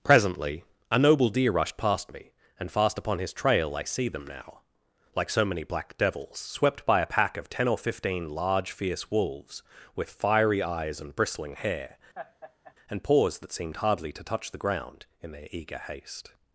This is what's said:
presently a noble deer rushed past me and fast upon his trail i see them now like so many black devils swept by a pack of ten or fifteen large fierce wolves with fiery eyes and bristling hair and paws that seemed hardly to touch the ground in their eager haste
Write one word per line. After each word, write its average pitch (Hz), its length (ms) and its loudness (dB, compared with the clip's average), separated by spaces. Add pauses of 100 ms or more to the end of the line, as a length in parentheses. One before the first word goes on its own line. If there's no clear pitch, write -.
presently 85 600 4 (280)
a 113 60 4
noble 139 320 6
deer 123 220 2
rushed 82 260 0
past 101 340 0
me - 200 -16 (280)
and 92 120 -6
fast 107 260 2
upon 104 220 -2
his 90 140 -4
trail 85 420 2
i 73 80 -4
see 123 260 -4
them 76 160 -8
now 69 360 -14 (540)
like 87 140 0
so 110 160 2
many 90 180 -4
black - 340 -6
devils 80 420 -2
swept - 480 -2
by 101 140 6
a 80 60 0
pack - 300 0
of - 140 -10
ten 127 160 0
or 113 100 2
fifteen 92 500 -4
large 92 440 0
fierce 92 400 -4
wolves 82 500 -2 (340)
with 87 140 -4
fiery 107 540 4
eyes 80 360 -4
and 73 160 -12
bristling 78 380 -2
hair 80 460 -6 (920)
and 208 140 -8
paws 123 360 4
that - 120 -14
seemed 80 260 -8
hardly 87 360 0
to - 100 -14
touch - 260 -6
the - 80 -12
ground 78 480 -4 (160)
in 82 80 -10
their 73 220 -14
eager 76 260 -8
haste - 580 -12 (180)